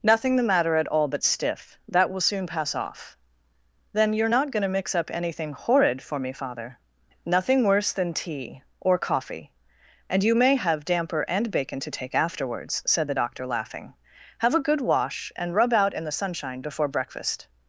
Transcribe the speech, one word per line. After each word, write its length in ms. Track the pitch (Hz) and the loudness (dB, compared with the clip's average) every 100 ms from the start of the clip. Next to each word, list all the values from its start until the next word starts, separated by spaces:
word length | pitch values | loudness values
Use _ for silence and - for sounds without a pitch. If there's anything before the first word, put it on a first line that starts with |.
"Nothing 320 | 208 226 262 | 4 4 4
the 160 | 254 233 | 2 4
matter 260 | 180 165 160 | 2 4 2
at 100 | 156 | 2
all 200 | 156 147 | 0 2
but 140 | 139 | 0
stiff. 540 | - - 135 - - - - | -2 0 -2 -4 -12 -20 -2
That 220 | 180 185 | 2 2
will 120 | 190 | 0
soon 260 | - 196 175 | -2 -2 -4
pass 260 | 165 156 | -4 -4
off." 420 | 135 107 - - _ _ _ _ _ _ _ _ | -4 -6 -10 -20 _ _ _ _ _ _ _ _
"Then 200 | 208 214 | 0 2
you're 200 | 214 226 | 2 2
not 180 | 240 294 | 2 2
going 140 | 220 | -2
to 120 | 196 | 0
mix 200 | 190 - | -2 0
up 160 | 180 160 | -2 -2
anything 400 | 170 175 165 156 | -4 -4 -4 -8
horrid 500 | 185 - 269 160 131 | -6 2 4 4 2
for 160 | - 143 | -4 -4
me, 140 | 131 | -4
father?" 480 | 127 131 120 117 131 _ _ _ _ | -6 -8 -6 -10 -14 _ _ _ _
"Nothing 400 | - 175 180 262 | 0 0 2 2
worse 260 | 220 196 202 | 4 2 0
than 220 | - 175 | -2 -2
tea 500 | 165 - 147 127 135 _ _ | -2 -6 -8 -8 -14 _ _
or 180 | 185 180 | 0 2
coffee; 540 | - 143 - 85 156 _ _ _ _ _ _ | 2 -2 -2 -10 -12 _ _ _ _ _ _
and 140 | 196 | 2
you 120 | 208 | 4
may 200 | 233 254 | 4 4
have 300 | 269 185 156 | 4 2 -2
damper 400 | 147 175 170 156 - | 0 -2 0 -2 -2
and 240 | 185 233 | -2 0
bacon 300 | 165 135 135 | -2 -2 -6
to 100 | - | -6
take 240 | - 131 | -8 -2
afterwards," 680 | 139 165 - 131 107 69 - | 0 0 -2 -4 -4 -6 -6
said 240 | - - 143 | 0 0 0
the 100 | |
doctor, 320 | 135 120 - 127 | -2 -2 -4 -4
laughing. 480 | 117 110 - 92 - _ - - _ | -4 -4 -10 -12 -18 _ -20 -20 _
"Have 160 | 240 | 2
a 120 | 302 285 | 2 2
good 140 | 294 | 0
wash 500 | 220 139 131 - - - | 2 2 2 -4 -10 -6
and 180 | 175 | -2
rub 180 | 175 233 | 2 4
out 220 | 226 196 | 4 2
in 80 | 165 | 0
the 160 | 160 - | -6 -4
sunshine 420 | 196 170 135 127 | -4 -4 -8 -6
before 280 | 143 - 147 | -6 -2 0
breakfast. 580 | 135 127 - - - - _ | 0 -4 -6 -6 -8 -12 _